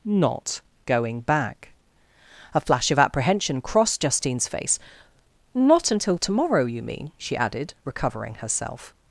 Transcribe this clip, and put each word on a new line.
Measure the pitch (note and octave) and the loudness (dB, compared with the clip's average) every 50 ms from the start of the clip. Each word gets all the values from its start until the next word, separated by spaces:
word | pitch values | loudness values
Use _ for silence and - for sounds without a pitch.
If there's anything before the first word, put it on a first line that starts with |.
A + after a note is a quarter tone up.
| _ | _
"Not | G#3+ G#3 G3 D#3+ A#2 B2 - _ - - - _ _ _ _ _ | 2 2 4 4 2 0 -4 _ -8 -10 -10 _ _ _ _ _
going | - B2+ A#2+ A#2 A2+ A#2 A#2+ | 0 0 0 0 -2 -6 -6
back?" | A#2 - D3+ D3+ B2+ G#2 - _ - - - _ _ _ _ _ _ _ _ _ _ - - - - - - | 0 0 0 2 0 -2 -6 _ -20 -20 -20 _ _ _ _ _ _ _ _ _ _ -20 -20 -20 -20 -2 -2
A | D3+ | -2
flash | - - C#3+ B2 - - | 2 2 0 2 2 0
of | D3 C#3+ | 4 4
apprehension | C3+ - - C#3 A#2+ E3+ G3 G3+ - - C#3 C3 | 4 2 2 0 2 2 0 0 0 -4 -4 -6
crossed | - - - G#3+ A3 A3 - - | -6 0 2 2 2 2 0 -2
Justine's | - C#3+ - - - C#3 B2 B2 - | -2 0 0 0 -2 -2 -2 -2 -4
face. | - - - - - - - - - - - - _ _ _ _ _ _ _ _ _ _ | -4 -6 -6 -2 -2 -2 -2 -4 -20 -20 -20 -20 _ _ _ _ _ _ _ _ _ _
"Not | B3+ C4 C#4 D#4+ E4+ - - | 4 6 6 6 6 4 0
until | A3 G#3 - G#3 F3+ | 0 0 2 0 0
tomorrow, | F3 - - G3 A#3 D#4+ E4+ B3+ D#3 B2+ | 0 0 0 0 0 2 2 2 2 2
you | A#2+ A#2 A#2 | 0 -4 -6
mean?" | A#2 A#2 - - C#3 D3+ _ | -6 -8 -8 -8 -10 -12 _
she | _ - - C3 | _ -8 -6 -2
added, | - A#2+ G#2+ - A#2 D3 - - _ _ | -2 -2 -2 -2 -6 -8 -8 -12 _ _
recovering | C#3 - - - B2+ - A2 A2 A2 A2+ | -10 -6 -4 -4 -4 -4 -4 -10 -10 -10
herself. | - - A2 - - A#2 A#2 - B2 - - _ _ _ _ | -12 -6 -4 -4 -4 -4 -8 -10 -12 -18 -20 _ _ _ _